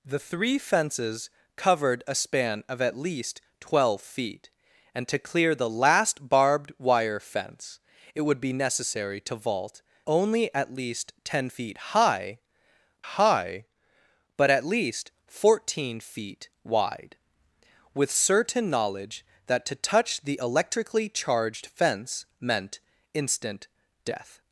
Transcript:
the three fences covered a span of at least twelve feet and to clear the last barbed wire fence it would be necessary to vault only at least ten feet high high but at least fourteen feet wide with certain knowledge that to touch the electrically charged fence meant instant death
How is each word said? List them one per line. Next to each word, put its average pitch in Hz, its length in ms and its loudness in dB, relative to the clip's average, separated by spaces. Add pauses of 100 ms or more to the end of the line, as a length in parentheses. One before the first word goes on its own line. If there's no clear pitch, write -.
the 139 160 -6
three 226 380 -2
fences 135 720 -2 (260)
covered 143 520 2
a 135 80 -4
span 113 520 0
of 127 140 -6
at 120 160 0
least 143 420 -6 (200)
twelve 127 420 2
feet - 480 -8 (460)
and 123 120 -4
to 143 120 -2
clear 165 340 2
the 123 160 0
last 143 580 4
barbed 139 520 4
wire 113 400 2
fence - 600 -10 (360)
it - 60 -4
would 147 200 2
be 131 100 -2
necessary 113 720 -2
to - 140 -6
vault 104 480 -6 (240)
only 202 460 2
at 139 200 -2
least 123 400 -8 (100)
ten 131 260 -2
feet 117 300 -8 (120)
high 113 500 2 (720)
high 104 540 2 (720)
but 139 120 6
at 135 160 4
least 190 460 -4 (160)
fourteen 151 720 2
feet - 500 -12 (140)
wide - 520 -2 (760)
with 139 160 2
certain 220 580 0
knowledge 104 560 -4 (220)
that 123 200 0
to 143 100 -6
touch - 460 0
the 139 200 -6
electrically 190 680 -2
charged 113 600 -2
fence 127 580 -2 (160)
meant 107 380 -2 (340)
instant 123 540 -4 (360)
death - 480 -10